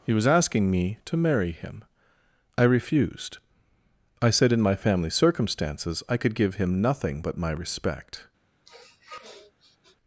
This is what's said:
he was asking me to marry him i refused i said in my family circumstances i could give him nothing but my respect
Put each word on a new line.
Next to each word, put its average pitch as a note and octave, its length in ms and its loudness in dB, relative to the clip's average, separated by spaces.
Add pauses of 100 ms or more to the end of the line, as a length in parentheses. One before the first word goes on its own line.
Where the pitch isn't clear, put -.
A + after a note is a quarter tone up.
he A#2 100 0
was G#2+ 140 2
asking C3 440 2
me F#2 340 0
to - 120 -2
marry C#3 340 0
him E2+ 320 -14 (720)
i A#2+ 60 4
refused B2 760 2 (840)
i A#2+ 100 4
said B2 200 4
in A#2 80 2
my G2+ 160 2
family F2+ 360 0
circumstances F2 960 -2
i A#2+ 80 -2
could A#2 160 0
give G2+ 220 0
him F#2 260 0
nothing F#2+ 400 -2
but D#2+ 180 -6
my E2 140 -4
respect - 760 -8 (1800)